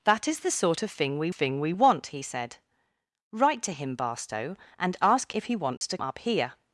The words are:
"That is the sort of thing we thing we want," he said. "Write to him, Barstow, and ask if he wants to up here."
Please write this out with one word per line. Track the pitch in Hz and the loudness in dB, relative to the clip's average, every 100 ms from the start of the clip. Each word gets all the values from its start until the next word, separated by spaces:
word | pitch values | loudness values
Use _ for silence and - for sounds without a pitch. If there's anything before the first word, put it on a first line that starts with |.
"That | - 214 - | 4 2 2
is | 311 | -2
the | 370 | -2
sort | - 180 165 | 2 2 2
of | 214 | -4
thing | - 139 143 | -2 -2 0
we | 160 | -2
thing | - 139 135 | 0 0 0
we | 151 | -2
want," | 180 262 170 - | 6 6 6 -2
he | 143 | -10
said. | - 127 120 - _ _ _ _ _ _ _ | -8 -8 -8 -12 _ _ _ _ _ _ _
"Write | 220 277 262 | 2 2 2
to | - | -6
him, | 143 135 | -4 -6
Barstow, | 127 123 117 - 107 131 196 - - | -2 -4 -4 -6 -6 -6 -10 -16 -4
and | 185 185 | -4 2
ask | 190 254 - | 4 4 2
if | - - | -6 -4
he | 233 | -2
wants | 139 - - | -2 -4 -6
to | 185 | -4
up | 135 - | -6 -4
here." | 233 202 123 - _ | -2 0 -2 -6 _